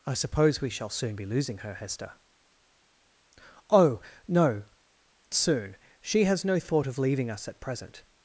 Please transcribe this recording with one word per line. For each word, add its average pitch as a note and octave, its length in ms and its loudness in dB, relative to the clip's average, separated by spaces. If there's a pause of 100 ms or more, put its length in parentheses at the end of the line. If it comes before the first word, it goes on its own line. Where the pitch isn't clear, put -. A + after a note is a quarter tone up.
I C#3 100 -4
suppose D3+ 460 2
we C3+ 80 -4
shall G#2+ 200 -8
soon A2 260 -6
be G2 100 -8
losing A#2 340 -2
her, G2+ 160 -10
Hester." F#2+ 380 -10 (1600)
"Oh, E3+ 320 6 (260)
no; C#3+ 380 2 (680)
soon. A2 420 0 (240)
She G#3+ 240 2
has F#3 200 2
no F#3+ 140 2
thought D#3 280 0
of C3 120 -6
leaving C3 320 0
us G#2 180 -10
at A2 120 -14
present. A2 440 -10 (200)